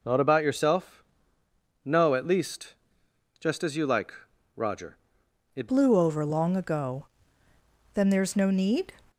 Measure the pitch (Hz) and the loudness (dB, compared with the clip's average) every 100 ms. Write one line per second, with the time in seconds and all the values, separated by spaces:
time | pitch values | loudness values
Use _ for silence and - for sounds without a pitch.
0 | 120 131 143 156 151 - 151 180 - - | 0 0 4 2 0 0 0 0 -4 -20
1 | _ _ _ _ _ _ _ _ 135 165 | _ _ _ _ _ _ _ _ -2 2
2 | 160 127 156 185 147 - - _ _ _ | 2 2 0 -2 -2 -12 -18 _ _ _
3 | _ _ _ _ 160 147 170 143 147 117 | _ _ _ _ -6 -4 -6 -4 0 0
4 | 90 - - _ _ - 110 92 85 - | -2 -16 -20 _ _ -6 -6 -4 -12 -18
5 | _ _ _ _ _ - 110 262 269 202 | _ _ _ _ _ -12 -2 2 4 4
6 | 165 156 151 156 165 185 175 156 131 131 | 2 0 -2 0 0 -2 -2 -4 -4 -8
7 | - _ _ _ _ _ _ _ _ - | -14 _ _ _ _ _ _ _ _ 0
8 | 196 190 190 208 196 190 190 262 370 - | 2 2 0 0 0 2 0 -2 -4 -14
9 | _ | _